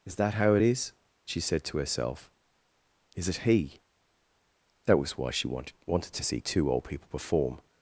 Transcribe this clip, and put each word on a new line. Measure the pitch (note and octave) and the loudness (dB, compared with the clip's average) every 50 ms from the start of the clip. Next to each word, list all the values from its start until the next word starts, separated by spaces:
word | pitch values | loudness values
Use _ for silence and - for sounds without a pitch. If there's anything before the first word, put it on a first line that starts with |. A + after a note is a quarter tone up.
| _ | _
Is | G2 - | -12 -2
that | - G#2 G#2 G#2 | 0 0 0 2
how | G#2+ G#2 G#2+ G#2 | 2 4 6 6
it | G#2 | 6
is? | A2 A#2 B2 B2+ - - _ _ _ _ _ _ _ | 6 4 4 0 -4 -8 _ _ _ _ _ _ _
she | - - E2 | -8 -6 -6
said | - - E2+ D#2 - | -2 -2 -2 -2 -2
to | - - | -2 -4
herself. | D2+ C#2 - - - A#1+ A#1+ C2 - - _ _ _ _ _ _ _ _ _ _ _ _ _ _ _ _ _ _ | -4 -4 -2 -4 -4 -4 -4 -6 -8 -16 _ _ _ _ _ _ _ _ _ _ _ _ _ _ _ _ _ _
Is | - E2+ | -4 -4
it | F#2 E2+ - - | -4 -4 0 2
he? | A#2 A2+ G#2 D2+ C#2+ - - _ _ _ _ _ _ _ _ _ _ _ _ _ _ _ _ _ _ _ _ _ | 4 4 4 2 -2 -10 -20 _ _ _ _ _ _ _ _ _ _ _ _ _ _ _ _ _ _ _ _ _
That | - G2+ | 4 4
was | D2 C#2+ - - | 4 4 -2 -6
why | - B1+ B1+ | -6 -6 -4
she | B1 - - B1 | -4 -4 -4 -4
wanted | B1+ B1+ C2 - - _ _ - | -6 -6 -8 -12 -18 _ _ -2
wanted | E2+ F2 - - - | -2 -2 -2 -4 -10
to | - - | -8 -6
see | - - A1+ | -4 -4 -4
two | - - - F#2+ D#2 C2 | -6 -2 0 0 2 2
old | B1+ B1+ - | 0 -2 -2
people | - - D#2+ - _ | -6 -10 -10 -10 _
perform. | - D2 - - - D#2+ C#2 B1+ B1 A#1 _ _ _ _ | -10 -10 -4 0 0 0 0 0 -4 -10 _ _ _ _